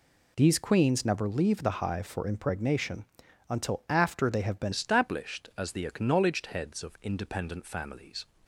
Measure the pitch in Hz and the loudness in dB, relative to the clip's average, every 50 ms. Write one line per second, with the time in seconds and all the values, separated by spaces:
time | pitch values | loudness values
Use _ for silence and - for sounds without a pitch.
0 | _ _ _ _ _ _ _ - 135 165 160 - - - 208 196 151 131 127 120 | _ _ _ _ _ _ _ 6 6 6 6 4 2 2 4 6 6 6 4 2
1 | - 107 104 - 107 104 101 131 175 214 214 - 139 107 98 - 98 90 87 90 | 2 0 2 2 0 -2 2 2 2 2 2 2 0 -2 -2 0 -2 -2 -2 -4
2 | 92 - - - - 104 104 104 - - 92 95 110 131 147 135 - - 90 - | -6 -6 -6 -4 -2 -2 -2 0 0 -2 0 0 0 0 0 0 0 -4 -8 -10
3 | 104 _ _ - _ - _ _ _ - 120 117 - - 101 - _ - 147 170 | -12 _ _ -20 _ -20 _ _ _ -6 -4 -4 -2 -2 -4 -4 _ 0 2 4
4 | 170 165 - - 135 123 110 107 98 110 101 - 113 101 95 - - - 214 240 | 4 2 2 0 0 2 2 0 0 0 -2 -2 -2 -2 -2 -4 0 2 2 2
5 | 254 - 90 73 - - - - - - _ - 95 - - 95 87 82 - - | 2 2 -4 -6 -6 -8 -12 -12 -12 -14 _ -8 -8 -6 -4 -6 -6 -6 -4 -2
6 | 110 120 151 185 190 180 156 - - - - 90 78 71 - - - - - - | 0 2 4 4 4 2 0 -2 -10 -6 -6 -6 -6 -6 -10 -12 -12 -12 -14 -10
7 | - 104 101 92 101 - - 95 90 82 85 87 - - - 87 76 71 65 62 | -6 -4 -4 -4 -4 -4 -4 -4 -4 -4 -6 -10 -10 -8 -8 -8 -8 -8 -10 -14
8 | - - - - - _ _ _ _ | -18 -14 -14 -14 -14 _ _ _ _